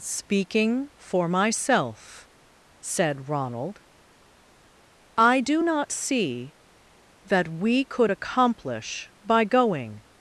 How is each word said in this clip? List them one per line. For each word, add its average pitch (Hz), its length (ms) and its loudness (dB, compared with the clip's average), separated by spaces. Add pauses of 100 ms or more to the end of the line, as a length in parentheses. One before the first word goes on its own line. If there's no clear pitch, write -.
"Speaking 220 920 -2
for 180 340 -2
myself," 185 960 -2 (520)
said 143 500 -4
Ronald, 139 520 -6 (1300)
"I 240 260 6
do 294 220 0
not 330 300 0
see 139 640 -4 (720)
that 180 220 2
we 220 360 0
could 220 280 2
accomplish - 1000 -2 (140)
by 226 200 4
going. 160 580 0 (180)